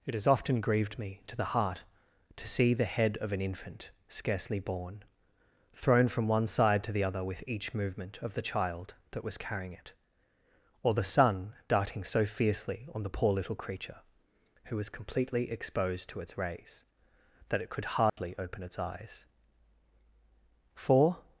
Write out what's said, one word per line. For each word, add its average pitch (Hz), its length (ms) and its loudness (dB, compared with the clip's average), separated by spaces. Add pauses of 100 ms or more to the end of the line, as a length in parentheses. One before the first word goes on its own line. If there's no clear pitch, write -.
It 123 80 -6
has 110 140 0
often 131 340 4
grieved 107 360 0
me 98 300 -10
to - 80 -14
the 117 180 -2
heart 98 300 0 (540)
to - 100 -8
see 120 260 4
the 117 120 2
head 110 320 2
of 104 140 -4
an 98 100 -2
infant 92 500 -6 (160)
scarcely 104 520 -2
born, 92 440 -6 (720)
thrown 123 340 6
from 113 200 0
one 110 200 4
side 104 360 4
to - 80 -6
the 104 120 0
other 95 200 -2
with 92 240 -6
each 113 280 -6
movement 95 460 -4
of 117 120 -6
the - 80 -2
child 90 540 -2 (160)
that 113 120 -6
was 107 140 -4
carrying 92 360 -6
it, - 200 -18 (880)
or 117 120 4
the 107 100 2
sun 104 500 4 (140)
darting 101 360 0
so 110 220 2
fiercely 107 680 -2
on 110 80 -4
the 98 60 -4
poor 104 240 2
little 98 220 -2
creature, - 440 -10 (680)
who 120 100 -6
was 104 140 -2
completely 123 600 -2
exposed 92 580 -2
to - 100 -10
its - 180 -10
rays, - 460 -6 (680)
that 104 120 0
it - 80 -10
could - 160 -6
hardly 92 520 0
open 92 260 -8
its - 160 -8
eyes. 90 460 -8 (1500)
For 143 480 4 (180)